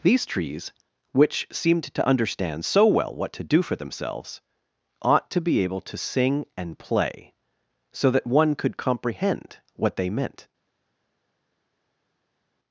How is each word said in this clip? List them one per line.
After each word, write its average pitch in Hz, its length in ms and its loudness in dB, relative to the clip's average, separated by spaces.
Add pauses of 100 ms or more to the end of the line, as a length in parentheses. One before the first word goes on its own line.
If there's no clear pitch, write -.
These 233 220 4
trees, 80 460 -6 (400)
which - 400 2
seemed 165 320 0
to - 240 -2
understand 98 580 0
so 208 200 4
well 85 280 2
what 69 200 -6
to - 100 -10
do 143 180 2
for 107 140 -2
themselves, 62 680 -10 (600)
ought - 300 2
to 180 100 0
be 151 220 2
able 92 180 -2
to - 160 -12
sing 135 480 0 (120)
and 92 200 -8
play - 560 -4 (580)
so - 180 0
that 123 160 0
one 147 300 2
could 127 220 -2
comprehend - 800 -4 (180)
what - 200 0
they 92 140 -2
meant. 113 380 -6 (2250)